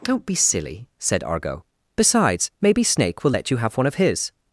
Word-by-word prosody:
"Don't 255 0 -2
be 195 - -4
silly," - - +1
said - - -1
Argo. - - -7 0.3
"Besides, 225 -1 +3
maybe 210 +4 +3
Snake 90 - 0
will 145 - +2
let 135 - -3
you 130 - +1
have 115 -1 -4
one 130 +1 +1
of 140 - -3
his. 190 0 0
190 Hz, 200 wpm, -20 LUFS, -, 0.3 s, Besides